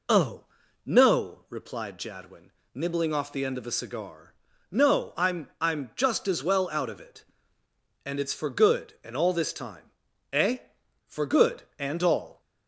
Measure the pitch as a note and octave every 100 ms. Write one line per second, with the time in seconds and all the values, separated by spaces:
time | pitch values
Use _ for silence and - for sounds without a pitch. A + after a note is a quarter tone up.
0 | - G#3+ C3 G2+ _ _ _ _ - G3
1 | C4 D3 F#2+ E2+ _ A#2 - A#2+ G#2+ F#2
2 | A2+ F#2+ F2 F2 F#2 _ _ B2+ E3+ E3+
3 | D#3+ D3+ C3+ C#3 C3+ B2+ A#2 - A2 A#2
4 | F#2+ D#2 D#2+ _ _ _ _ G3 C#4+ D#3
5 | G2 - F#3 F3 C#3+ _ E3 D#3 B2 -
6 | C4 G3 G3+ D#3+ C#3+ G3 F3+ D3+ B2 F#2+
7 | D#2+ - _ _ _ _ _ _ _ _
8 | C#3+ C#3+ C#3 - D3+ A#2 G#3 B2 E2 -
9 | A2 A#2+ F3+ E3+ D#3 - B2 E2+ - _
10 | _ _ _ C#3+ F#3+ B3+ - _ _ _
11 | _ - C#3+ D4+ D#3 - - - C#3 E3
12 | F3+ C3 E2+ - _ _